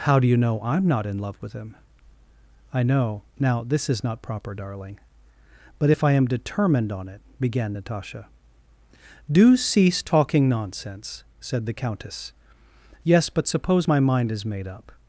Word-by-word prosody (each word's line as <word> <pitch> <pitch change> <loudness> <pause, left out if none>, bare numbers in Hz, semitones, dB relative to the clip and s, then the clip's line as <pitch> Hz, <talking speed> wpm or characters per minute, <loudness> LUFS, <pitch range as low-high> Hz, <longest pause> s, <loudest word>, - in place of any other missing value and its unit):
How 140 -2 +4
do 125 -2 +4
you 125 - +4
know 115 -2 +1
I'm 155 - 0
not 125 -11 +1
in 100 -1 -6
love 100 0 -9
with 105 - -11
him?"" 110 -1 -13 1.0
I 130 - 0
know. 120 -5 0 0.2
Now, 125 -3 0
this 145 +4 -2
is 125 -8 -2
not 120 0 -5
proper, 105 -2 -9
darling." 100 0 -12 0.8
"But 150 0 +3
if 155 0 +3
I 140 - +5
am 135 -2 +4
determined 125 - 0
on 95 -2 -9
it," 100 +2 -18 0.2
began 120 -5 -3
Natasha." 100 0 -10 1.0
Do 225 +10 +8
cease 190 -7 +3
talking 150 -3 +3
nonsense!" 100 - -6 0.2
said 110 - -5
the 115 - -5
countess. 105 - -8 0.7
"Yes, 170 -1 +4
but 160 - -2
suppose 180 +1 +1
my 150 -3 +3
mind 130 -4 +1
is 105 -1 -7
made 100 -3 -7
up." 95 - -15
120 Hz, 165 wpm, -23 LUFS, 105-145 Hz, 1.0 s, Do